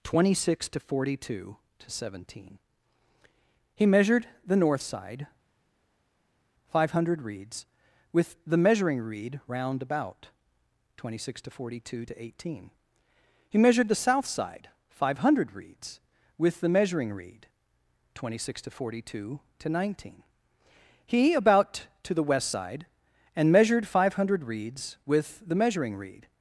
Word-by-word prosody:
Twenty 180 +2 +3
six 170 -2 0
to - - -6
forty 135 0 -4
two 105 -7 -10 0.2
to - - -22
seventeen 95 +1 -11 1.2
He 210 - +3
measured 205 +4 +5 0.2
the 190 +2 +2
north 150 -7 +3
side, 145 -2 -10 1.4
five 160 -1 +2
hundred 170 -1 0
reeds, 105 -2 -11 0.5
with 170 0 +1
the 165 +1 +1
measuring 180 - +4
reed 110 +5 -10
round 130 +2 -4
about. 150 +2 -6 0.7
Twenty 110 -3 -9
six 135 - -10
to - - -15
forty 120 -2 -11
two 120 -2 -9
to 115 - -13
eighteen 140 +7 -12 0.8
He - - -3
measured 245 +1 +7
the 215 - +3
south 255 +6 +2
side, - - -6 0.2
five - - -2
hundred 290 +2 +3
reeds, - - -15 0.4
with 170 +1 +1
the 170 - +1
measuring 175 - +2
reed. 90 -2 -15 0.7
Twenty 115 0 -7
six - - -8
to - - -12
forty 115 -2 -9
two 115 +7 -9 0.2
to 155 - -7
nineteen 185 +5 -5 0.8
He 255 +7 +5
about 215 -9 +4 0.2
to 185 - -4
the 165 -3 +1
west 140 -3 +1
side, - - -6 0.5
and 155 +1 +5
measured 220 +3 +7
five 190 -1 +3
hundred 195 -4 0
reeds 115 +3 -8
with 150 +5 0
the 165 - -2
measuring 180 - +1
reed. 100 -1 -14
155 Hz, 140 wpm, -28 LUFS, 120-195 Hz, 1.4 s, measured